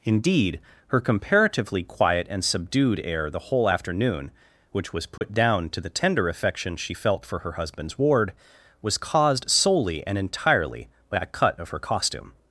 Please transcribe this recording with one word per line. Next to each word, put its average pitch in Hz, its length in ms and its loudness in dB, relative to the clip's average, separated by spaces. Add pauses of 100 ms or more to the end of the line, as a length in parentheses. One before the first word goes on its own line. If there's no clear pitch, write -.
Indeed, 110 560 2 (280)
her 131 120 2
comparatively 120 840 0
quiet 87 460 2
and 95 140 -4
subdued 104 600 0
air 80 260 -4
the 82 100 -6
whole 120 300 2
afternoon, 90 640 0 (400)
which 98 220 -4
was 85 120 -4
put - 280 -10
down 107 360 2
to 92 120 -8
the 85 80 -10
tender 147 400 0
affection 87 460 -2
she - 180 -8
felt - 340 -2
for - 160 -6
her 82 120 -8
husband's 78 460 -8
ward, 127 340 2 (500)
was 107 160 -2
caused 151 520 2
solely 113 560 2
and 101 100 -2
entirely 92 720 0 (200)
by 101 100 0
a 87 80 -2
cut - 320 0
of 85 120 -10
her 78 80 -6
costume. - 540 -4 (180)